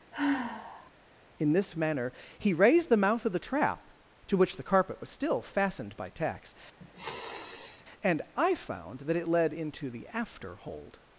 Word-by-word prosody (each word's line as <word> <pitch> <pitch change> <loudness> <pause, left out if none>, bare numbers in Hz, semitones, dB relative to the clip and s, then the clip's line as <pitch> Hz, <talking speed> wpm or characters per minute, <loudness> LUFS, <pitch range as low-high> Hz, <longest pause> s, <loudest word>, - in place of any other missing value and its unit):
In 150 -2 +3
this 190 -1 +1
manner 150 -6 -1 0.3
he 205 -3 +2
raised 235 - +7
the 230 - +7
mouth 215 +3 +3
of 230 - +1
the 180 - 0
trap 275 +9 -1 0.4
(to 195 - +2
which 185 0 +4
the - - -9
carpet 190 -1 +3
was - - -11
still 290 - -1
fastened 195 -1 -2
by - - -9
tacks), - - -5 1.5
and - - +3 0.2
I 365 +2 +4
found 130 - -10
that 165 +4 -1
it 170 -1 -2
led 165 -2 +3
into 150 -4 -6
the 120 -2 -12
after 230 -1 -7
hold. 75 -1 -14
180 Hz, 155 wpm, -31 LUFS, 155-210 Hz, 1.5 s, raised